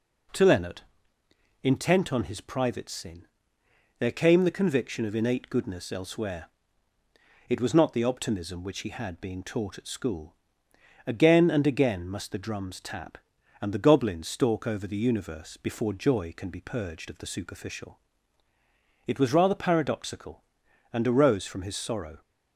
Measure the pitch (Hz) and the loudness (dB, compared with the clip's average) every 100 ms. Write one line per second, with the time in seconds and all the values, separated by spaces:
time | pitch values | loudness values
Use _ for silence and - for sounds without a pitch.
0 | _ _ _ - 190 120 87 - _ _ | _ _ _ 4 6 6 2 -12 _ _
1 | _ _ _ _ _ _ 135 135 - 185 | _ _ _ _ _ _ 0 0 4 2
2 | - 127 92 104 - 131 127 107 - - | 2 -2 -4 -8 -8 -2 -2 -2 -12 -12
3 | 90 85 - _ _ _ _ _ _ _ | -12 -18 -20 _ _ _ _ _ _ _
4 | 120 - 165 180 180 - 196 135 - - | -4 2 6 6 6 2 2 2 -2 -4
5 | 110 110 117 127 - 123 113 90 - 95 | -2 0 0 -2 -2 -4 -2 -10 -8 -10
6 | 92 - 104 85 - _ _ _ _ _ | -8 -6 -6 -6 -14 _ _ _ _ _
7 | _ _ _ _ _ 120 117 160 156 117 | _ _ _ _ _ 0 4 6 4 2
8 | 117 123 - 101 85 87 92 - - - | -2 -2 -4 -4 -4 -10 -10 -8 -10 -8
9 | 104 87 98 92 - 123 101 - - - | -10 -8 -10 -10 -8 -6 -6 -10 -14 -6
10 | 131 85 78 _ _ _ _ _ _ _ | -4 -4 -10 _ _ _ _ _ _ _
11 | - 113 160 170 170 151 143 120 131 95 | -8 4 6 8 6 4 2 2 0 0
12 | 87 101 - 104 101 104 95 - - 98 | -6 -10 -8 -8 -6 -8 -8 -12 -12 -12
13 | 80 - _ _ _ _ 104 104 147 151 | -12 -18 _ _ _ _ -6 2 6 6
14 | 113 82 80 - 123 110 120 104 98 104 | 4 -4 -10 -2 0 0 -4 -6 -6 -2
15 | 123 110 90 80 - - 113 - 107 95 | 0 0 -4 -12 -14 -10 -10 -4 -4 0
16 | 143 117 82 - 95 90 - 127 95 82 | 0 0 -2 -10 -12 -10 -8 -6 -6 -10
17 | - 87 - - 90 - 104 - - - | -16 -14 -10 -10 -10 -12 -12 -12 -16 -20
18 | _ _ _ _ _ _ _ _ _ _ | _ _ _ _ _ _ _ _ _ _
19 | - 123 131 151 190 196 190 165 135 117 | -6 0 4 4 4 2 2 2 2 -4
20 | - - 78 78 _ _ _ _ _ 117 | -6 -12 -14 -16 _ _ _ _ _ -2
21 | 117 120 147 98 - 98 92 - - 110 | 2 6 6 4 -2 -8 -8 -8 -6 -6
22 | 78 78 _ _ _ | -8 -16 _ _ _